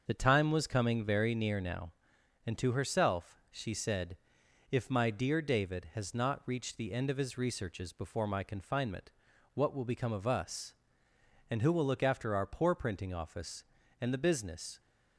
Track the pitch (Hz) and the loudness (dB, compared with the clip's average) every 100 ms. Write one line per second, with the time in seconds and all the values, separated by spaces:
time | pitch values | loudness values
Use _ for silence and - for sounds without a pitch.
0 | - 113 131 143 151 156 - 131 117 117 | -4 2 6 6 6 2 2 2 4 2
1 | 107 104 110 113 107 101 90 90 87 _ | 2 2 2 2 0 0 -2 -4 -8 _
2 | _ _ _ _ - 110 131 120 135 - | _ _ _ _ -6 0 0 2 0 4
3 | 156 90 - - _ - - 104 - 98 | 4 2 -4 -20 _ -10 -6 -4 -2 -2
4 | 85 82 _ _ _ _ _ 131 - 127 | -2 -8 _ _ _ _ _ -2 0 2
5 | 117 104 127 160 147 117 92 90 82 113 | 2 0 0 0 2 0 0 -4 -6 -8
6 | 101 120 127 143 - 123 - - 110 117 | -4 0 0 -2 -4 -4 -4 -6 -4 -2
7 | 139 139 131 123 123 - 92 - 90 - | -2 -2 -4 -2 -2 -2 -6 -6 -10 -8
8 | 95 117 104 98 92 101 - 139 127 90 | -6 -2 0 -2 -4 -8 -2 -2 -2 -6
9 | - _ _ _ _ - 139 139 120 120 | -12 _ _ _ _ -2 0 0 -4 -2
10 | 120 104 110 117 - - - _ _ _ | -2 -2 0 0 -2 -8 -12 _ _ _
11 | _ _ _ - _ 117 135 175 139 127 | _ _ _ -20 _ 2 2 2 2 2
12 | 131 135 117 101 98 - 165 175 123 98 | 2 2 0 0 -2 2 2 2 -2 -4
13 | 95 90 80 87 82 - - _ _ _ | -4 -6 -6 -8 -10 -12 -16 _ _ _
14 | 120 131 165 147 101 80 - - _ _ | -2 2 2 2 -2 -10 -12 -14 _ _
15 | _ | _